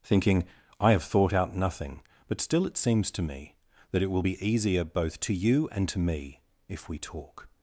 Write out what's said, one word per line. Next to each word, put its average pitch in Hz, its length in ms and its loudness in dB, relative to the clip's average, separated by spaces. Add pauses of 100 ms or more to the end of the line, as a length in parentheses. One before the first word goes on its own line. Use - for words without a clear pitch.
Thinking, 95 420 4 (340)
I 110 120 6
have 95 120 4
thought 98 300 2
out 92 220 0
nothing; 90 460 -4 (260)
but - 140 -4
still 175 240 0
it - 120 -6
seems 113 340 0
to - 100 -6
me 73 340 -8 (360)
that 92 100 2
it 95 80 -2
will 92 140 0
be 92 240 -2
easier 104 400 2
both 82 360 -4
to - 120 -4
you 117 380 2
and 95 180 -2
to - 100 -6
me 76 420 -4 (260)
if - 220 -12
we 80 100 -8
talk. - 500 -16 (140)